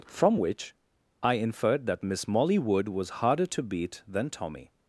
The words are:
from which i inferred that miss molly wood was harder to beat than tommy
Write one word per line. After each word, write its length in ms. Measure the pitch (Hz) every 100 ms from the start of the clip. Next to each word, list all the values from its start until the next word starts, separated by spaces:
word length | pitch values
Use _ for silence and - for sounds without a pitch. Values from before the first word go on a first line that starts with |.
| -
from 320 | - 185 220
which 360 | 87 104 - _ _ _ _ _
i 120 | 120
inferred 520 | 120 113 - 110 143 117
that 160 | 90
miss 240 | 98 95 -
molly 320 | 107 156 202
wood 300 | 117 98 101
was 220 | 95 92
harder 360 | - 117 151 180
to 160 | -
beat 400 | 117 92 87 - -
than 220 | 95 143
tommy 420 | - 85 73 - _